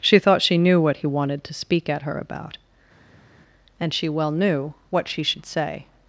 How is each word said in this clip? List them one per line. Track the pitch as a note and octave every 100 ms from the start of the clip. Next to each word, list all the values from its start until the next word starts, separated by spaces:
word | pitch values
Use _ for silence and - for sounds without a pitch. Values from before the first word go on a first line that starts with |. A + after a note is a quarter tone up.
She | - G#3
thought | G3 F3+
she | - E3+
knew | F3+ F3+
what | D#3 C#3
he | D3
wanted | C#3+ C#3 C#3+
to | -
speak | D#3 - E3+ -
at | D3
her | C#3+ -
about, | - - - - _ _ _ _ _ - - - _ _ _ _
and | E3+
she | - D#3+
well | D3+ D3+
knew | D#3 G3+ D3 C#3+ - _
what | F3+ -
she | -
should | D3 -
say. | - E3 D#3 - - _